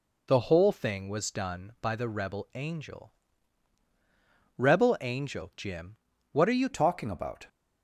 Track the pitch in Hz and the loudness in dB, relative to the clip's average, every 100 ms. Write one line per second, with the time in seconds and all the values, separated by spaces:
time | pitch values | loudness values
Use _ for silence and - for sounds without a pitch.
0 | _ _ - 135 - 160 202 - 120 98 | _ _ 2 2 6 6 6 2 -4 -4
1 | 95 104 - - 92 90 98 _ 113 113 | -6 -6 -6 -4 -6 -6 -14 _ -4 -2
2 | 120 104 95 98 - 123 147 165 - - | -4 -4 -4 -6 -10 -8 -8 -8 -10 -16
3 | - _ _ _ _ _ _ _ _ _ | -18 _ _ _ _ _ _ _ _ _
4 | _ _ _ _ _ - 131 175 240 226 | _ _ _ _ _ 2 4 6 6 2
5 | 123 127 139 95 80 - 101 87 90 110 | -2 -6 -6 -8 -10 -10 -8 -8 -10 -18
6 | _ _ _ 135 180 247 262 - 160 - | _ _ _ 2 2 2 -2 2 0 0
7 | 120 82 69 - - _ _ _ | -8 -6 -8 -10 -18 _ _ _